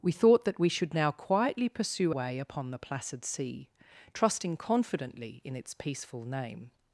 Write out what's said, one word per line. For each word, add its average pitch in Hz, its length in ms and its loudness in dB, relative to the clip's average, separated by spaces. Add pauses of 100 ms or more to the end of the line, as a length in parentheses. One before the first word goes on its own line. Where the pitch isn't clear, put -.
We 175 100 2
thought 226 340 6
that - 140 -2
we 170 100 6
should 156 240 0
now 156 180 4
quietly 240 580 0
pursue 180 440 0
way 127 280 -2
upon 131 320 -6
the 127 80 -8
placid - 460 -8
sea, 131 460 -6 (420)
trusting 185 460 2
confidently 123 840 -2
in 131 120 -6
its - 180 -12
peaceful 131 500 -8
name. 120 480 -8 (220)